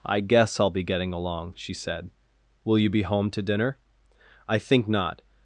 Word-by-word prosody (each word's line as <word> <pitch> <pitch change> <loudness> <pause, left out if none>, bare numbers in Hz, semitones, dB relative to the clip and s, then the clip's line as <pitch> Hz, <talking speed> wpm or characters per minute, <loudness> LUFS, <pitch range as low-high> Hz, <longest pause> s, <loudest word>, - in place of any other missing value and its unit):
"I 100 +1 +1
guess 110 +1 +4
I'll 100 -2 +5
be 95 +1 -3
getting 90 +1 -2
along," 85 0 -6
she - - -9
said. - - -7 0.5
"Will 110 -1 +3
you 105 0 +4
be 105 +1 +2
home 100 +1 0
to 105 - -4
dinner?" 110 +7 -1 0.7
"I 110 - +2
think 125 +1 +3
not. 105 -4 -1
105 Hz, 185 wpm, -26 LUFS, 95-110 Hz, 0.7 s, I'll